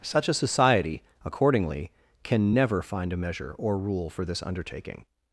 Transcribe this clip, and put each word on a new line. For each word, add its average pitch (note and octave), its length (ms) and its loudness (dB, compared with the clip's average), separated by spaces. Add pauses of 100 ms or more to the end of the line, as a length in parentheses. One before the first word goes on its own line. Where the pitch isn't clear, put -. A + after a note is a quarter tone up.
Such - 240 0
a - 60 2
society, B2 680 2 (200)
accordingly, F#2 680 0 (320)
can G#2+ 320 4
never A2+ 280 4
find F2+ 300 -6
a F2+ 60 -4
measure F2 400 -6
or G#2 200 -2
rule F#2+ 320 -2
for F#2 140 -6
this E2+ 180 -4
undertaking. - 640 -8 (280)